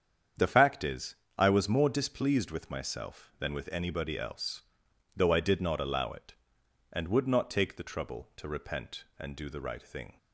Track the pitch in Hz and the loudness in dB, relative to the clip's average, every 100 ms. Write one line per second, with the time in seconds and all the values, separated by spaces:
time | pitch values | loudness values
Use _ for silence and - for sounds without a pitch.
0 | _ _ _ - 92 127 139 - 76 64 | _ _ _ -2 4 6 6 4 -4 -4
1 | - - _ - 98 101 98 123 147 135 | -10 -16 _ 4 6 6 4 2 2 0
2 | 131 - 139 139 87 80 - 67 - - | -4 -2 0 2 0 -6 -6 -8 -6 -8
3 | 50 - - _ 71 71 - 87 87 82 | -8 -12 -20 _ -4 -4 -4 -4 -2 -2
4 | 80 65 57 - - - _ _ _ _ | -4 -4 -6 -8 -10 -10 _ _ _ _
5 | _ - 90 82 82 92 87 73 67 67 | _ 2 4 6 4 2 2 0 -2 -2
6 | 62 - - _ _ _ _ _ _ 87 | -4 -8 -16 _ _ _ _ _ _ -6
7 | 82 117 131 127 - - 95 - - - | 0 0 4 2 2 0 0 -2 -8 -6
8 | 73 60 - - 73 73 - 71 57 - | -6 -10 -12 -12 -8 -8 -6 -8 -8 -16
9 | - _ 71 69 73 71 65 58 - 71 | -18 _ -10 -8 -8 -6 -8 -8 -12 -12
10 | 52 _ _ | -12 _ _